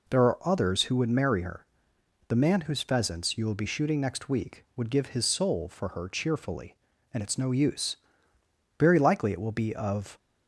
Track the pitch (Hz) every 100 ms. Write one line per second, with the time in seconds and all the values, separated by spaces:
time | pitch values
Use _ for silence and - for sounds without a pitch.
0 | _ 131 123 - 165 185 92 98 - 127
1 | 120 123 139 101 87 85 _ _ _ _
2 | _ _ _ 120 147 196 151 143 - 127
3 | 101 85 - - 110 104 104 - 151 151
4 | 135 - - 131 - - _ - 113 135
5 | 135 123 - - 190 101 82 - 95 -
6 | 90 - 160 151 - 78 62 _ _ _
7 | _ - 101 - 131 127 147 - - -
8 | _ _ _ _ _ _ _ _ 156 175
9 | 139 196 107 87 110 110 110 - 107 104
10 | 101 - _ _